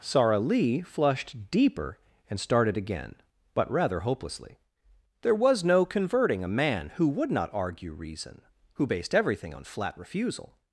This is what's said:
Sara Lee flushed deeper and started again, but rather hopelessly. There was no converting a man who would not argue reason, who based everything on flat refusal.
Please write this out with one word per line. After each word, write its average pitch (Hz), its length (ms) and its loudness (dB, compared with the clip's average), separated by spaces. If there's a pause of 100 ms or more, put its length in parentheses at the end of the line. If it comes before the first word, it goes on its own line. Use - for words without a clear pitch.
Sara 113 380 4
Lee 147 420 2
flushed 135 680 -2
deeper 196 480 0 (300)
and 101 100 -4
started 113 360 2
again, 95 400 -6 (380)
but - 160 0
rather 139 320 0
hopelessly. - 560 -6 (640)
There 233 140 4
was 233 280 2
no 180 220 6
converting 185 580 0
a 87 40 -4
man 107 480 0
who 165 120 2
would 220 220 0
not 110 240 -2
argue 92 380 -6
reason, 80 500 -12 (320)
who 143 140 0
based 95 260 -2
everything 120 400 0
on 67 140 -14
flat 98 320 -6
refusal. - 640 -8 (140)